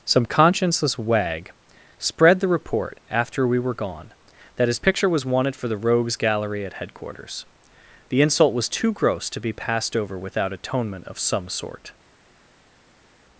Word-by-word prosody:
Some 125 Hz, -2 st, +4 dB
conscienceless 165 Hz, -, +3 dB
wag 105 Hz, -8 st, -1 dB, 0.5 s
spread 170 Hz, +3 st, +5 dB
the 195 Hz, -, 0 dB
report, 170 Hz, -4 st, -2 dB
after 120 Hz, +3 st, 0 dB
we 125 Hz, 0 st, +2 dB
were 125 Hz, 0 st, -2 dB
gone, -, -, -9 dB, 0.5 s
that 125 Hz, -, +3 dB
his 120 Hz, 0 st, -1 dB
picture 195 Hz, 0 st, +2 dB
was 155 Hz, -6 st, 0 dB
wanted 130 Hz, +1 st, 0 dB
for 130 Hz, -3 st, -6 dB
the 110 Hz, -2 st, -3 dB
Rogues' 115 Hz, +1 st, +1 dB
Gallery 105 Hz, -2 st, -1 dB
at 95 Hz, -, -11 dB
Headquarters. -, -, -11 dB, 0.6 s
The 130 Hz, -, +2 dB
insult 150 Hz, 0 st, +5 dB
was 120 Hz, -2 st, -1 dB
too 225 Hz, -1 st, 0 dB
gross -, -, 0 dB
to -, -, -7 dB
be 110 Hz, 0 st, -4 dB
passed 115 Hz, 0 st, -3 dB
over 100 Hz, -4 st, -3 dB
without 95 Hz, +1 st, -4 dB
atonement 100 Hz, -2 st, -5 dB
of -, -, -13 dB
some 90 Hz, -, -1 dB
sort. -, -, -8 dB
120 Hz, 155 wpm, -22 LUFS, 110-145 Hz, 0.6 s, spread